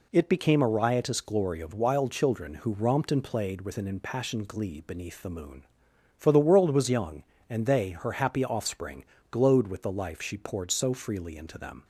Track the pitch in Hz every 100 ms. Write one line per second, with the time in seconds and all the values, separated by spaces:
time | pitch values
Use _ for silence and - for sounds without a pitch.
0 | _ 175 170 180 - 151 123 110 117 123
1 | - - - 104 92 82 80 101 120 139
2 | 127 - 143 95 76 76 113 104 117 139
3 | - 139 - 117 98 95 95 110 98 95
4 | - 131 - 113 101 107 101 76 - 90
5 | 87 - 95 82 73 67 _ _ _ _
6 | _ _ 151 147 151 190 180 139 127 123
7 | 82 76 - _ _ 113 113 135 95 85
8 | 117 - 131 131 127 113 - - 73 67
9 | - _ _ 113 135 131 101 95 104 95
10 | 90 82 - 101 - 104 90 - 131 127
11 | - 98 85 78 80 82 - -